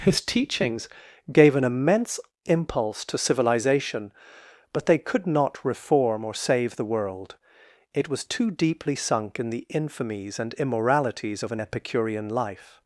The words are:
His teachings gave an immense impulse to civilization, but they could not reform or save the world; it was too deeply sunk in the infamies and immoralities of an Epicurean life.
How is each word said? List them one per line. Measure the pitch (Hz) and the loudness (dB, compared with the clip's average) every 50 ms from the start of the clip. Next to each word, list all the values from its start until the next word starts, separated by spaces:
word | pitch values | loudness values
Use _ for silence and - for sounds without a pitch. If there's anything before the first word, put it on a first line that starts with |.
| - | 2
His | - - - | 2 2 2
teachings | - - - 240 269 - - - - 120 113 113 - - - - - - - _ _ - | -2 0 -2 -2 -2 -2 -2 -2 -2 -2 -2 -6 -8 -12 -18 -20 -20 -20 -20 _ _ 4
gave | 135 160 151 151 131 | 8 8 8 8 8
an | 139 127 | 4 2
immense | 123 123 127 135 160 196 220 240 - - - - _ _ _ _ | 2 0 2 2 4 2 2 0 -4 -8 -10 -12 _ _ _ _
impulse | - 170 165 165 - - 139 113 107 104 - - | 0 0 0 0 -2 -2 -2 -2 -2 -6 -8 -8
to | - - | -6 -6
civilization, | 135 - - 139 127 120 117 120 117 107 131 139 143 - - - 113 104 101 _ _ - - - - - - - _ _ _ - | -4 0 0 2 4 4 4 2 2 2 2 2 2 0 -4 -6 -8 -8 -10 _ _ -20 -20 -20 -20 -20 -20 -20 _ _ _ -6
but | 160 - | -2 4
they | - 170 | 4 2
could | 151 - - - 240 180 | 2 2 -2 -2 -2 0
not | 190 151 147 139 - - - - | 2 2 2 2 0 -2 -4 -4
reform | 135 113 - - - 156 143 131 117 110 107 110 | -4 -4 -4 0 2 4 4 4 2 0 -2 -4
or | 110 101 | -6 -6
save | - - - 135 123 123 113 - | -6 0 2 2 2 2 -2 -4
the | - 117 | -4 -4
world; | 107 113 110 104 98 95 95 95 - - _ _ _ _ _ - _ _ _ _ _ - | -2 -2 -2 -2 -4 -6 -10 -14 -16 -18 _ _ _ _ _ -20 _ _ _ _ _ -4
it | 143 139 160 | -4 -2 -2
was | 139 120 | -4 -6
too | - _ - - 240 226 | -6 _ -4 -2 -2 -2
deeply | 175 - 165 160 160 - - 151 143 | 0 0 0 0 0 -2 -4 -4 -4
sunk | - - - 127 113 107 101 _ - | -4 0 0 0 0 0 -4 _ -6
in | 117 113 | -4 -4
the | 113 123 - _ | -4 -6 -8 _
infamies | - 156 156 147 - - 135 110 107 101 98 101 - - | -4 -4 -4 -4 -6 -6 -6 -4 -4 -6 -8 -8 -6 -6
and | 113 113 - | -6 -6 -4
immoralities | - 135 135 117 113 110 123 135 147 139 120 - - - 107 104 98 | -4 -2 -2 0 0 2 4 4 4 2 0 -4 -4 -6 -6 -6 -6
of | - 104 | -6 -6
an | 117 110 | -4 -6
Epicurean | 104 - - 113 _ - - 123 110 113 107 107 107 104 | -6 -6 -8 -8 _ -2 -2 -2 0 0 -2 -4 -6 -4
life. | 110 123 120 104 95 - - - - _ _ | -2 -2 -2 -4 -6 -12 -18 -20 -20 _ _